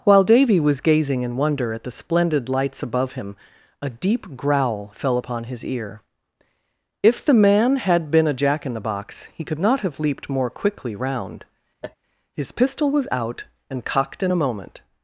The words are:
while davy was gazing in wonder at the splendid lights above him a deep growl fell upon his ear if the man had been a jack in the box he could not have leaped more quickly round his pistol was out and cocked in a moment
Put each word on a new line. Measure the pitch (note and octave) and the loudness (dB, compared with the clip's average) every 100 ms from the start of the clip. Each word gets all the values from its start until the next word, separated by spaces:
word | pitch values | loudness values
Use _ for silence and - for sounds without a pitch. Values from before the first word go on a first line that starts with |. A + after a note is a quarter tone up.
while | - G3 | 6 6
davy | F#3+ A#3+ C4 F#3 | 8 6 6 4
was | D3 C#3 | 4 2
gazing | D#3+ D#3 C#3+ B2+ | 2 2 2 -2
in | B2 A#2+ | -2 -2
wonder | D3+ C#3 A#2 | 0 0 -4
at | A2+ | -4
the | B2+ | -8
splendid | - - E3 F3 D3+ B2 | -12 -2 0 2 0 0
lights | C3 C3+ - | -2 -2 -4
above | B2 B2+ C3 | -4 -2 -2
him | - G2+ G2+ _ _ _ _ | -4 -8 -10 _ _ _ _
a | C#3+ | -10
deep | A#2 F#3 A#3 F#3 | -4 -2 -2 -4
growl | C3 C#3+ C#3+ C3 G#2 G#2 | -6 0 2 0 -2 -8
fell | - C#3 B2 | -6 -2 -2
upon | A#2+ A#2+ | -2 -8
his | A#2 B2 | -6 -8
ear | - B2+ G#2+ G#2 _ _ _ _ _ _ _ _ _ _ | -6 -6 -8 -12 _ _ _ _ _ _ _ _ _ _
if | G#3+ B3 | 2 4
the | - | 4
man | A#3 G3+ G3+ A#3+ | 6 6 4 2
had | C4+ F#3+ F3 D#3 | 0 2 0 2
been | D#3+ D#3+ | 2 2
a | |
jack | B2+ C#3 D3+ C3+ | 0 0 0 -4
in | |
the | A2+ | -4
box | A2 G2+ - - - | -4 -4 -6 -14 -16
he | - | -12
could | D3+ D3 | -8 -2
not | G3 C4 | 0 0
have | F3 C#3+ | -2 -2
leaped | D3+ C3 - | -4 -4 -4
more | C3+ B2 | -2 -2
quickly | - - - A#2+ | -2 -4 -2 -8
round | G#2 C3 C3 G2 G2 - _ _ _ - _ _ _ _ | -4 -4 -4 -6 -10 -18 _ _ _ -16 _ _ _ _
his | - C#3 | -8 -8
pistol | - C4 - C#4+ | 0 -2 0 0
was | C#4+ B3+ | 0 -2
out | B2+ A#2 A#2+ - _ _ | -4 -4 -8 -16 _ _
and | C3 | -10
cocked | - C#3 C3+ - | -2 -2 -2 -4
in | F#3 | -2
a | F3+ | 0
moment | C#3 G#2+ - - _ _ | -2 -4 -10 -20 _ _